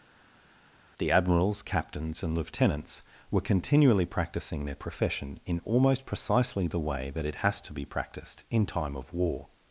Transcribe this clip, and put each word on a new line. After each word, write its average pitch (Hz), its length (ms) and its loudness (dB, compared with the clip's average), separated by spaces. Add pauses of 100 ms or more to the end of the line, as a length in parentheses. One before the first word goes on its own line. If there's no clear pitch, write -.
(960)
The 80 140 0
admirals, 90 500 4
captains, 80 600 -4
and 80 100 0
lieutenants 82 680 0 (280)
were 95 120 2
continually 113 640 4
practicing 80 580 -4
their 71 120 -6
profession - 680 -4
in 87 200 -2
almost 131 420 2
precisely 104 640 0
the 85 120 -2
way 69 300 -4
that 73 160 -4
it 76 100 -4
has - 260 0
to - 100 -14
be 71 140 -6
practiced - 640 -8
in 110 160 2
time 73 300 -4
of 67 180 -8
war. 80 340 -2 (220)